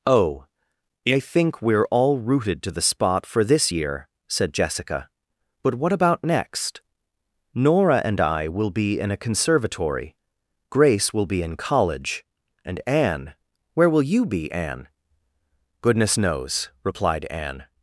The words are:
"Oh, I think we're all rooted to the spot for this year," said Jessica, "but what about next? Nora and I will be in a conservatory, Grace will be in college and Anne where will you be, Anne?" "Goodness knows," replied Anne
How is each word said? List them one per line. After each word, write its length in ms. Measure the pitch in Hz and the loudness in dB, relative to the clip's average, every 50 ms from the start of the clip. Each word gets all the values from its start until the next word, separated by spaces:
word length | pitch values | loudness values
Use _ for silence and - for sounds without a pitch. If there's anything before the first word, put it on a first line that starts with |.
| _ | _
"Oh, 400 | 131 131 117 92 78 71 69 - _ _ _ _ _ _ _ _ _ _ _ _ | 4 4 4 4 2 -2 -6 -14 _ _ _ _ _ _ _ _ _ _ _ _
I 120 | 120 131 139 | 0 0 0
think 420 | - - - 175 170 165 - - | -2 0 0 2 2 2 -2 -2
we're 240 | 107 113 110 107 - | 0 2 2 2 2
all 320 | - 110 120 127 139 143 | 2 2 2 2 2 0
rooted 460 | 131 107 117 135 139 110 104 85 - - | 0 0 0 0 0 0 -2 -4 -4 -6
to 80 | 98 | -8
the 100 | 82 85 | -6 -2
spot 440 | - - - _ 113 92 92 95 - | -2 -2 -2 _ 0 0 0 0 -4
for 160 | - - 113 107 | -2 0 0 2
this 280 | 107 143 156 - - | 4 2 2 2 -2
year," 380 | 87 82 76 71 71 67 - _ _ _ _ _ | -2 -4 -4 -4 -6 -8 -12 _ _ _ _ _
said 240 | - - 101 82 - | -2 -2 -2 -2 0
Jessica, 560 | - 90 80 - - 90 - 80 69 65 _ _ _ _ _ _ _ _ _ _ _ | -2 -2 -2 -2 -8 -6 -6 -6 -6 -6 _ _ _ _ _ _ _ _ _ _ _
"but 140 | _ 135 117 | _ -2 0
what 180 | 123 143 175 202 | 0 -2 -2 2
about 300 | 180 185 170 165 - - | 2 2 2 2 0 0
next? 580 | 160 170 123 - _ - - - - _ - _ _ _ _ _ _ _ _ _ _ _ _ _ _ _ | 0 0 0 -2 _ -8 -8 -8 -8 _ -14 _ _ _ _ _ _ _ _ _ _ _ _ _ _ _
Nora 480 | 120 127 147 165 190 196 175 139 113 - | 2 2 4 4 4 4 4 2 2 0
and 160 | 110 104 90 | -2 0 0
I 260 | 87 78 80 78 78 | 0 0 0 -2 -4
will 240 | 80 82 101 107 104 | -4 -2 -2 -2 -2
be 280 | 87 110 104 101 104 - | 0 -2 0 0 0 -2
in 120 | - 101 | -2 -4
a 60 | 101 | -4
conservatory, 960 | - - 117 107 - - - 165 147 110 101 - - 87 76 69 64 64 - _ _ _ _ _ _ _ _ _ _ _ _ | -4 -4 -4 -2 -2 2 2 2 2 2 -2 -4 -4 -4 -2 -2 -4 -8 -10 _ _ _ _ _ _ _ _ _ _ _ _
Grace 440 | - 127 151 147 113 101 - - - | 4 4 6 6 6 2 0 -2 -2
will 120 | 107 101 | -2 -2
be 160 | 80 101 90 | 0 -2 -2
in 160 | 85 80 80 | -2 -4 -8
college 640 | - - - 147 131 101 87 76 67 67 - - - _ _ _ _ _ _ _ _ _ | -8 -4 0 2 2 2 2 0 -6 -6 -8 -10 -10 _ _ _ _ _ _ _ _ _
and 160 | - 92 - - | -10 -10 -8 -4
Anne 480 | 123 139 156 147 101 80 69 67 76 - _ _ _ _ _ _ _ _ | -2 0 0 0 0 -2 -4 -8 -14 -20 _ _ _ _ _ _ _ _
where 160 | 156 170 170 | 4 4 4
will 140 | 156 156 139 | 4 2 2
you 220 | 139 190 247 247 | 2 0 0 0
be, 260 | 139 104 85 78 - | 0 -2 -4 -4 -4
Anne?" 380 | - 87 82 73 64 64 65 _ _ _ _ _ _ _ _ _ _ _ _ _ _ _ _ _ _ _ | -6 -6 -6 -6 -8 -10 -12 _ _ _ _ _ _ _ _ _ _ _ _ _ _ _ _ _ _ _
"Goodness 360 | - 120 113 110 110 104 - | 0 2 4 4 2 2 2
knows," 520 | 113 101 90 78 67 64 76 - - - - _ _ _ | 0 0 0 0 -2 -6 -6 -6 -8 -8 -10 _ _ _
replied 420 | 95 - - 101 85 80 78 76 | -6 -4 0 0 0 0 0 -6
Anne 440 | - - 82 76 71 67 67 69 _ _ _ | -8 -8 -8 -8 -8 -10 -12 -16 _ _ _